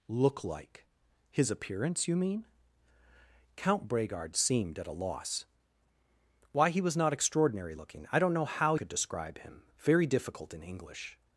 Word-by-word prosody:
"Look 130 +5 +2
like? - - -10 0.4
His 140 -6 +2
appearance, 120 - -2
you 170 - +1
mean?" 195 +5 -1 1.1
Count 195 +2 0
Bragard 105 -9 -3
seemed 110 - +2
at - - -9
a - - -7
loss. 90 +3 -5 1.1
"Why 155 +4 +5
he 190 +3 +1
was 175 -3 0
not 155 -2 +3
extraordinary 110 - +2
looking. 75 -1 -15
I - - +6
don't 180 -1 +3
know 160 -2 +1
how 155 +1 +2
could 155 - -3
describe - - -3
him. - - -19
Very 165 +3 +5
difficult 120 - -3
in 80 - -14
English. 85 -3 -12
140 Hz, 155 wpm, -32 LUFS, -, 1.1 s, I